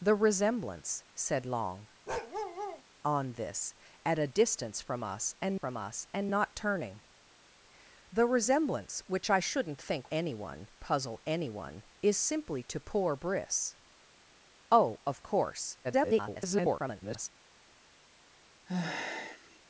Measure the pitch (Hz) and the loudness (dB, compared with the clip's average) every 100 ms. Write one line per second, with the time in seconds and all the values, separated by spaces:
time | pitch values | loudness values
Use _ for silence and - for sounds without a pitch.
0 | 175 214 214 190 202 240 123 85 - - | 6 6 6 6 2 2 -4 -6 -6 -6
1 | - - - 139 127 120 101 92 110 - | -8 -8 0 0 2 0 0 -4 -12 -16
2 | - - 233 370 392 349 403 320 - - | -6 -6 -4 -6 -6 -6 -8 -8 -18 -6
3 | 147 147 135 117 101 - - - - - | -2 0 -2 -4 -6 -4 -8 -10 -20 -6
4 | 160 156 143 190 226 - 117 - - 123 | -2 0 2 4 4 2 -6 -8 -4 -4
5 | 107 98 - - 190 190 135 123 101 - | -2 -4 -6 -2 -2 -2 -4 -4 -6 -8
6 | - 196 202 202 - - 208 196 113 101 | -8 -4 0 0 0 -2 -2 -2 -4 -10
7 | - - - - - - - - - - | -20 -20 -20 -20 -20 -20 -20 -20 -20 -20
8 | - 196 240 254 220 269 294 127 92 - | -4 2 4 4 4 4 4 0 -4 -12
9 | - 185 - 190 - 285 175 143 - 156 | -2 -2 4 4 4 -2 -2 -6 -4 -4
10 | - 156 170 110 92 71 101 - - 147 | -2 -2 -2 -4 -6 -8 -14 -16 0 0
11 | 131 113 - 165 143 104 73 82 - - | 0 -6 -4 -2 -2 -4 -8 -10 -16 0
12 | 202 202 - 311 302 139 - 151 - 214 | 2 2 0 -2 -2 -6 -4 -8 -2 0
13 | 180 139 170 185 - - - - - - | 2 0 0 -2 -2 -4 -4 -10 -20 -20
14 | - - - - - - - 233 143 104 | -20 -20 -20 -20 -20 -20 6 6 6 0
15 | - 135 - 202 92 - - - 254 247 | -4 -4 0 0 0 -2 -10 -6 0 2
16 | 294 220 208 196 185 196 175 117 131 98 | 4 2 2 -6 0 2 2 2 -2 -4
17 | 98 117 - - - - - - - - | -8 -6 -8 -12 -20 -20 -20 -20 -20 -20
18 | - - - - - - - 180 165 - | -20 -20 -20 -20 -20 -20 -4 -2 -2 -4
19 | - - - - - - | -6 -8 -10 -14 -20 -20